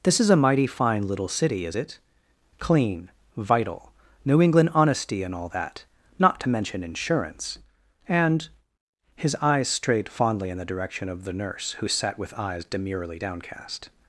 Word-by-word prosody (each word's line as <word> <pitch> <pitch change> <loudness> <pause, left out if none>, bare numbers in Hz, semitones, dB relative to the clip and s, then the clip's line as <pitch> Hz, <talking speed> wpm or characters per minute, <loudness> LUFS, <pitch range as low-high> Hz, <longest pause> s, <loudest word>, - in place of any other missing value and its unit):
This 180 +4 +5
is 230 -3 +4
a 195 - +10
mighty 135 -2 +5
fine 115 -5 0
little 100 -1 -3
city, 95 - -1
is 85 - -6
it? - - -6 0.6
Clean, 105 - +1 0.3
vital, 115 0 0 0.3
New 145 +4 +5
England 165 -1 +6
honesty 135 -10 +3
and 90 -1 -7
all 85 0 -8
that, - - -7 0.3
not 185 0 +5
to - - -2
mention 100 -5 -2
insurance. 85 -1 -3 0.5
And" 165 -1 +2 0.7
His 155 -2 -1
eyes 145 -4 +3
strayed 110 -5 +1
fondly 105 -6 -1
in 90 - -8
the 90 - -8
direction 95 +1 -6
of 90 +1 -9
the 95 - -7
nurse 95 0 -5
who - - -4
sat - - 0
with - - -9
eyes 90 -5 -6
demurely 95 -3 -6
downcast. 90 -2 -9
105 Hz, 160 wpm, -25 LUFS, 95-145 Hz, 0.7 s, a